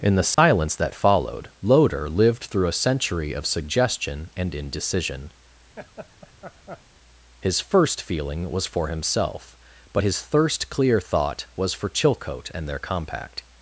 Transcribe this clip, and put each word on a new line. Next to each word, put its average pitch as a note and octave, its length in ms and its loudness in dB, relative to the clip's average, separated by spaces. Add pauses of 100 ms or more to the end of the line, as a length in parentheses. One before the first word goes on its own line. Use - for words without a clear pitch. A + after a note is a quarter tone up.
In G2+ 140 4
the F#2 80 4
silence G#2 540 4
that - 180 -2
followed, C2+ 540 2 (120)
Loder G2+ 480 4
lived A2 360 2
through F#2 220 0
a E2+ 60 0
century F2 600 -2
of D2+ 120 -6
suggestion D#2+ 880 -2
and F2+ 200 -2
indecision. D2 760 -4 (2000)
His F#2 200 -2
first - 420 2
feeling D#2 480 -4
was F#2 160 -2
for D#2+ 220 -2
himself, - 680 -4 (360)
but - 120 0
his G2 200 0
thirst - 480 0
clear B2 320 2
thought D2 440 -2 (120)
was F#2+ 160 -2
for G2+ 160 -6
Chilcote - 640 -2
and D#2+ 120 -4
their C#2+ 140 -6
compact. - 640 -6 (180)